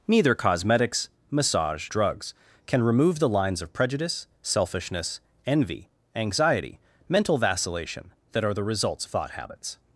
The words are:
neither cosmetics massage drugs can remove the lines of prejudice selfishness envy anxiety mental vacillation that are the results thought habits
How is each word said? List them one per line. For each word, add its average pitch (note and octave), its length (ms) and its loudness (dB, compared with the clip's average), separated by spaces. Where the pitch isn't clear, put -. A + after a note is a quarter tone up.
neither G3+ 280 6
cosmetics A2 720 2
massage D#2+ 600 0
drugs G2+ 480 -2
can C3 160 2
remove C#3 380 2
the D3+ 80 2
lines F#2+ 340 0
of E2 120 -12
prejudice C#3 540 -4
selfishness - 760 -2
envy B2+ 440 -2
anxiety A2 680 -2
mental F#3 300 2
vacillation F#2 720 -2
that A2 120 0
are G#2 100 0
the G2+ 100 -4
results G2+ 420 -2
thought - 280 -4
habits - 480 -12